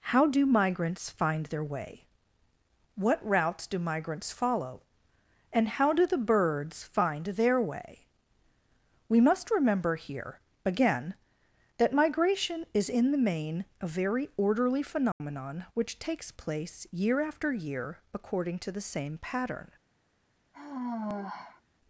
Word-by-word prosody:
How 265 +5 +6
do 280 -1 +4
Migrants 190 -8 +2
Find 155 -1 -1
their 150 0 -4
Way? 145 -3 -8 0.9
What 225 +10 +2
routes 185 -4 +2
do 190 - -4
migrants 160 -2 -4
follow, 235 - -2 0.7
and 225 -2 +3
how 275 +6 +3
do 350 +2 +6
the 360 +1 0
birds 170 - +1
find 160 -2 0
their 230 +5 +3
way? - - -7 1.1
We 230 0 +6
must 350 - +5
remember 205 - +3
here, 145 -4 -10 0.3
again, 190 - +2 0.6
that 235 +1 +4
migration 330 +3 +3
is 205 -2 +2
in 245 +2 +3
the 290 - +2
main 170 - 0 0.2
a 190 - -5
very 195 - -1
orderly 245 +7 +2
phenomenon 155 - -4
which 230 -1 -2
takes 325 -1 -6
place 155 +1 -7
year 215 +10 +1
after 305 -1 -2
year 145 - -6
according 180 -3 -4
to 195 - -6
the 205 +2 -7
same 155 -5 -5
pattern. 250 +4 -5
205 Hz, 125 wpm, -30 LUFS, 165-255 Hz, 1.1 s, How